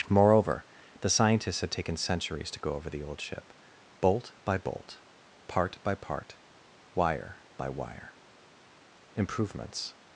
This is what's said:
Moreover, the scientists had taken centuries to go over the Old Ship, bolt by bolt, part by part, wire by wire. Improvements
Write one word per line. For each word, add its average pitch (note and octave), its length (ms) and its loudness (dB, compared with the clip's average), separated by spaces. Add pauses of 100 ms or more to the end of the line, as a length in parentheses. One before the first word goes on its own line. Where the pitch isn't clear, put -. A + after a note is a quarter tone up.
Moreover, G2+ 560 6 (360)
the G2+ 80 0
scientists A2 520 2
had F2+ 100 -4
taken E2+ 240 -4
centuries D#2+ 560 -4
to - 80 -12
go D2+ 140 -2
over D2 160 -6
the D2 140 -8
Old D2 180 -10
Ship, - 320 -12 (480)
bolt G2 320 2 (120)
by F#2+ 120 0
bolt, - 440 -8 (460)
part - 360 0
by G2+ 120 0
part, - 420 -8 (580)
wire D#2+ 480 0 (140)
by C2+ 120 -4
wire. C2+ 480 -10 (1000)
Improvements - 800 -4 (200)